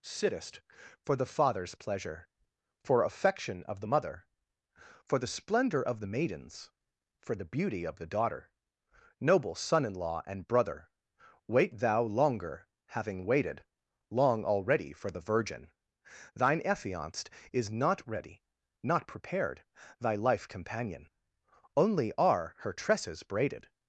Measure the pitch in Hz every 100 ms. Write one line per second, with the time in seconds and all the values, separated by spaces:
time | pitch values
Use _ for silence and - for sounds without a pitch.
0 | - - 202 87 - - _ - - -
1 | - 135 127 - 139 98 90 - - 98
2 | 85 80 - _ _ _ _ _ - 123
3 | - - 190 - - 92 - 101 107 143
4 | 80 82 _ _ _ _ _ _ - -
5 | _ 135 120 - - 220 262 151 - 113
6 | 101 113 156 78 62 - - _ _ _
7 | _ _ - 101 90 135 196 98 85 76
8 | 82 101 113 69 - _ _ _ _ _
9 | _ _ 135 185 104 85 - 160 120 92
10 | 82 82 - 98 - 120 95 71 - _
11 | _ _ - _ - 117 196 107 113 110
12 | 117 104 147 113 85 73 _ _ _ 113
13 | 110 92 92 139 101 69 - _ _ _
14 | _ 113 139 113 95 101 95 151 73 -
15 | 85 85 85 110 107 64 - _ _ _
16 | - - - - 127 160 185 202 104 87
17 | 78 - - - - 123 104 110 147 190
18 | - 110 - 87 _ _ _ _ 139 165
19 | - - - 185 104 64 _ _ - -
20 | 117 104 117 113 - 98 87 110 117 71
21 | - _ _ _ _ _ _ - 202 190
22 | 110 - 180 98 82 - 107 - - 214
23 | - 78 - 98 135 - - _